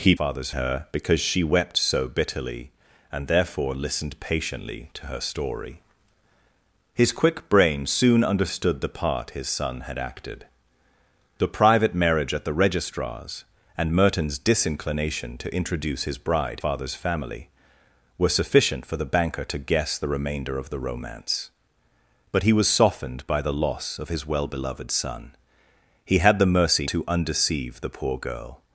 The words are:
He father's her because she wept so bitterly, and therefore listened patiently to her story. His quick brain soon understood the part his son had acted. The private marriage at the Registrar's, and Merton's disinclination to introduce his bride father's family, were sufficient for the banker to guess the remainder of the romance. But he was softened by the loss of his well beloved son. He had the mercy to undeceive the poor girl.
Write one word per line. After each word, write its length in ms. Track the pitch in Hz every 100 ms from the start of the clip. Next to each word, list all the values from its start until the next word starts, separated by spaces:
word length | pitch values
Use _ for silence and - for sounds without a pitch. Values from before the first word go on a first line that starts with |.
He 140 | 95
father's 380 | 85 73 65 65
her 380 | 69 64 67 -
because 300 | 78 - 82
she 200 | - 92
wept 360 | 80 87 85 -
so 320 | - 71 64
bitterly, 600 | 80 76 - 62 60 60 _ _ _ _
and 160 | 71 69
therefore 440 | 85 87 - 67
listened 460 | 67 71 - 73 -
patiently 720 | - 82 - 62 52 55 -
to 120 | - 67
her 160 | 64
story. 640 | - - 67 57 53 64 _ _ _ _ _ _ _ _ _ _ _
His 200 | - 120
quick 340 | - 165 165 -
brain 380 | 101 85 71 71
soon 360 | - 127 117
understood 600 | 87 95 90 - 90 71
the 80 | 76
part 400 | - 82 64 58
his 180 | 71 65
son 380 | - 71 62 62
had 100 | 64
acted. 500 | 64 - - 53 - _ _ _ _ _ _ _ _ _
The 100 | 92
private 480 | - 107 113 107 87
marriage 380 | 85 80 69
at 100 | 76
the 80 | -
Registrar's, 960 | 76 98 87 - - 62 57 - - - _ _ -
and 160 | 82
Merton's 440 | 85 98 92 76 71
disinclination 1000 | - 110 87 76 - 76 78 - 60 60
to 180 | - 90
introduce 480 | 85 85 76 65
his 140 | - 67
bride 420 | - 80 64 58
father's 380 | 80 67 65
family, 520 | - 90 82 62 55 - _ _ _ _ _ _ -
were 80 | 87
sufficient 580 | - 82 139 - 67
for 120 | - 78
the 140 | 71
banker 340 | 87 82 -
to 140 | 67 73
guess 380 | 67 80 73 -
the 120 | 73
remainder 480 | 71 71 71 67 67
of 120 | 67
the 100 | 71
romance. 680 | 64 62 58 55 - - - _ _ _ _ _ _ _ _
But 100 | 95
he 80 | 101
was 160 | 107 104
softened 580 | - 107 - 65 64
by 160 | - 76
the 120 | 73
loss 460 | 71 76 - - -
of 100 | 76
his 180 | 82 76
well 220 | 76 71
beloved 420 | 69 65 65 60
son. 400 | - 67 58 57 _ _ _ _ _ _ _
He 140 | - 92
had 220 | 98 101
the 60 |
mercy 440 | 95 90 85 - 71
to 160 | 82 -
undeceive 720 | 87 76 76 - 78 62 -
the 100 | 67
poor 300 | - 67 64
girl. 420 | 62 60 57 60 _